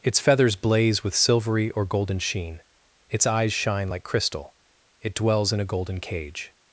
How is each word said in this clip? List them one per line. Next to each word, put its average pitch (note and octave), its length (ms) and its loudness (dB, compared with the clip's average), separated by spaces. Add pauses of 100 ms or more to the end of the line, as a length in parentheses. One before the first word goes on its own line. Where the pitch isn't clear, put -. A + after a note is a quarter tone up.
Its A#2+ 160 2
feathers C3 360 4
blaze A2 480 2
with G2+ 100 -4
silvery A2 580 2
or G#2 140 -2
golden G2 320 -2
sheen, E2 440 -6 (460)
its - 200 0
eyes A2 260 0
shine G2 380 -2
like F#2 160 -8
crystal, - 500 -4 (460)
it G#2+ 120 -6
dwells G#2+ 380 2
in G#2 80 0
a G2+ 60 -2
golden F#2 340 -4
cage. D#2 540 -10 (200)